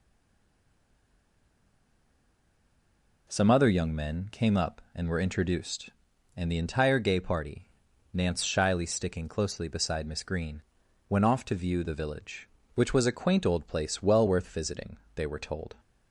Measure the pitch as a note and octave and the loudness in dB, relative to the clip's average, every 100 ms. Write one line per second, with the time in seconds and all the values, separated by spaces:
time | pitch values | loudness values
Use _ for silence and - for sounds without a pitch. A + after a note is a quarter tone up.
0 | _ _ _ _ _ _ _ _ _ _ | _ _ _ _ _ _ _ _ _ _
1 | _ _ _ _ _ _ _ _ _ _ | _ _ _ _ _ _ _ _ _ _
2 | _ _ _ _ _ _ _ _ _ _ | _ _ _ _ _ _ _ _ _ _
3 | _ _ _ - G#2 C3 C3+ F2+ E2 D#2 | _ _ _ 2 6 6 6 4 0 -2
4 | D2+ D#2+ G2+ - A2+ G2+ D#2+ - - - | -4 -4 -8 0 2 4 2 -4 -14 -6
5 | E2+ E2 F2+ - F2 E2+ - - - _ | -2 0 0 0 0 -2 -4 -12 -14 _
6 | _ _ _ - E2+ E2+ E2+ C3 C3+ C3 | _ _ _ -6 -2 -2 -2 2 2 4
7 | G#2 F#2 - F2 D2 - - _ _ _ | 2 0 0 -4 -4 -12 -20 _ _ _
8 | _ F2+ F2+ E2+ - - F#2+ F2+ E2+ - | _ -2 0 0 -2 2 2 2 -2 -4
9 | F2+ - D#2+ - G2+ - E2 E2+ - D#2+ | -6 -6 -6 -2 -2 -2 -8 -4 -4 -4
10 | D#2 E2 - F#2 D#2+ D2+ _ _ _ _ | -4 -10 -6 -6 -4 -10 _ _ _ _
11 | _ G2+ G#2+ B2 - F#2 F2+ F2 E2 D#2 | _ 4 4 2 -2 -2 0 0 -2 -4
12 | D2+ D2+ - - - _ _ - A#2+ C3+ | -6 -6 -12 -16 -18 _ _ 0 2 4
13 | A#2+ - - - G2 E2+ - E2 D2+ - | 2 0 0 2 2 0 -2 -4 -4 -2
14 | F#2 A2 G#2+ F2+ - E2 D2+ D2+ - - | 4 4 6 2 0 -6 -6 -8 -12 -16
15 | _ - D2+ D2+ - D2+ - - _ _ | _ -6 -6 -6 -6 -8 -8 -16 _ _
16 | _ | _